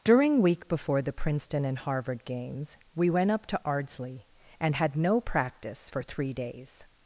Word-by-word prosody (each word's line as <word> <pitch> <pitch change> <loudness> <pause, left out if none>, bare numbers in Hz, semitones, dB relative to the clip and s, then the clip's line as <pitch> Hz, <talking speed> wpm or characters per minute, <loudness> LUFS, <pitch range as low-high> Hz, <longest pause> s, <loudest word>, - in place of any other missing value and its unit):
During 270 +4 +8
week 175 -3 +3
before 145 -4 +1
the 140 - -3
Princeton 150 -1 -2
and 130 -1 -1
Harvard 130 -2 -4
games 130 +4 -6 0.2
we 175 +1 +4
went 180 +3 +4
up 215 0 +1
to 195 - -2
Ardsley 135 -3 -3 0.4
and 160 -3 +2
had 155 -2 +1
no 185 +10 +4
practice 145 - -3
for - - -5
three 135 -3 -4
days. 125 +1 -6
145 Hz, 170 wpm, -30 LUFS, 130-175 Hz, 0.4 s, During